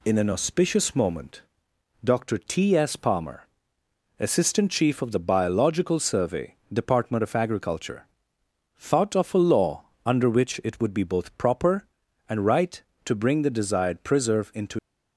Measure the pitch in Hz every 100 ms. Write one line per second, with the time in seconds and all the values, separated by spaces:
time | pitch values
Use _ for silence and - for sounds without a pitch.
0 | 113 110 104 92 - - 180 214 - 139
1 | 98 82 65 - _ _ _ _ _ _
2 | 110 123 - 110 - - 202 175 151 -
3 | 123 92 78 62 - _ _ _ _ _
4 | _ _ 104 - 170 - 202 - 151 -
5 | 123 101 85 95 90 95 147 160 175 165
6 | - 101 87 82 62 _ _ 107 - 123
7 | - 117 107 117 113 104 - 82 - -
8 | _ _ _ _ _ _ _ _ - 151
9 | 202 190 175 190 175 127 87 71 _ _
10 | 117 127 123 113 127 - 113 - 110 101
11 | 90 92 - - 120 123 175 196 _ _
12 | _ _ _ 110 101 139 180 - _ _
13 | - 110 117 156 143 113 101 98 90 87
14 | - 139 117 107 101 110 104 110 _ _
15 | _